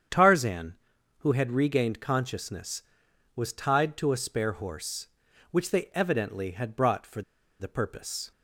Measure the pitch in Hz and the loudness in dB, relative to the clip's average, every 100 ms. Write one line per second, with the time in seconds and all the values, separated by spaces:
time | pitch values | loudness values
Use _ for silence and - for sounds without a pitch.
0 | _ - 190 180 120 87 82 - _ _ | _ 6 8 8 2 -4 -8 -14 _ _
1 | _ _ 147 127 123 127 143 139 117 107 | _ _ 0 2 2 2 2 2 0 -2
2 | - 131 127 101 - - - - _ _ | 0 0 0 -8 -8 -10 -10 -12 _ _
3 | _ _ _ - 117 - - 139 156 151 | _ _ _ -6 -6 -4 2 2 2 0
4 | 151 127 - 117 110 101 95 78 - - | -2 0 -2 -2 -2 -4 -8 -8 -10 -10
5 | - _ _ _ _ 175 175 190 - 175 | -12 _ _ _ _ -2 2 -2 0 -2
6 | 180 127 104 98 95 90 120 113 127 101 | 0 0 0 -4 -6 -4 -6 2 2 2
7 | - 110 98 _ _ _ 95 - 107 - | -4 -12 -12 _ _ _ -8 -4 -4 -6
8 | - - - _ | -10 -10 -10 _